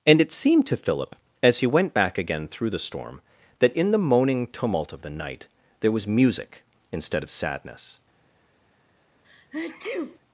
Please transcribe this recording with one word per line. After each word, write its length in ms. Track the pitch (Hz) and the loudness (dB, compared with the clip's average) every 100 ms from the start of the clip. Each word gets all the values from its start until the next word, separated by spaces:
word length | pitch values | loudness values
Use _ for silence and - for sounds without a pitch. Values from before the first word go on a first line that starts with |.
And 160 | - 156 | 6 6
it 120 | 156 | 4
seemed 340 | - 269 330 - | 0 4 4 2
to 100 | 120 | -2
Philip, 360 | - 73 65 - _ _ | 0 -2 -4 -12 _ _
as 180 | 127 120 | 4 4
he 60 | 127 | 2
went 280 | 151 185 | 2 2
back 240 | - 92 - | 0 0 -2
again 300 | 85 78 78 | -4 -4 -6
through 220 | - 113 | -6 -4
the 80 | 90 | -4
storm, 420 | - 69 58 67 _ _ _ _ | -8 -10 -12 -16 _ _ _ _
that 160 | 123 - | 2 4
in 160 | 190 | 0
the 60 | 214 | 2
moaning 480 | 165 123 131 127 120 | 4 4 4 -2 -6
tumult 480 | - 117 87 76 | -6 -4 -2 -6
of 80 | 76 | -12
the 80 | 76 | -12
night 380 | 76 73 - - _ _ _ | -10 -10 -12 -18 _ _ _
there 100 | 110 | 0
was 160 | 110 101 | 0 -2
music 560 | 110 131 95 - - _ _ _ | 2 2 2 -10 -20 _ _ _
instead 300 | 82 - 78 | -10 -4 -6
of 80 | 76 | -4
sadness. 720 | - 80 69 67 58 - - _ _ _ _ _ _ _ _ _ _ _ _ _ - _ 302 320 - 427 427 294 - _ | -6 -6 -8 -12 -16 -16 -18 _ _ _ _ _ _ _ _ _ _ _ _ _ -20 _ -10 -10 -10 -8 -8 -8 -14 _